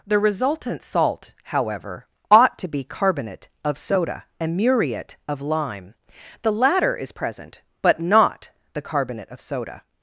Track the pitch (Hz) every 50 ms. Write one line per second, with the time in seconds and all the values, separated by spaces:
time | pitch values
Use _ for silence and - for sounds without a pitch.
0 | _ 196 208 208 202 214 202 185 247 269 320 311 - 247 170 - - - - 175
1 | 160 127 90 - - - _ _ _ - - 143 123 107 107 92 - 101 90 -
2 | - _ _ _ _ _ 208 220 247 - - - - 165 147 139 131 _ - -
3 | 202 190 170 147 120 107 95 - - _ _ _ - 147 143 - - - 196 190
4 | 170 127 78 - - _ _ _ 165 160 165 180 214 247 262 240 180 135 113 95
5 | 82 - - _ _ - 147 135 139 147 156 160 151 127 104 98 90 95 - _
6 | _ _ - - - - - _ - 226 208 214 247 277 339 381 208 143 110 -
7 | 131 - - - 151 120 110 - 78 82 - - _ _ _ _ - 180 160 -
8 | 165 175 202 220 202 135 - - - - _ _ _ _ _ 147 - - - 143
9 | 135 120 117 110 95 _ 127 - - - 143 127 117 - - - _ _ _ _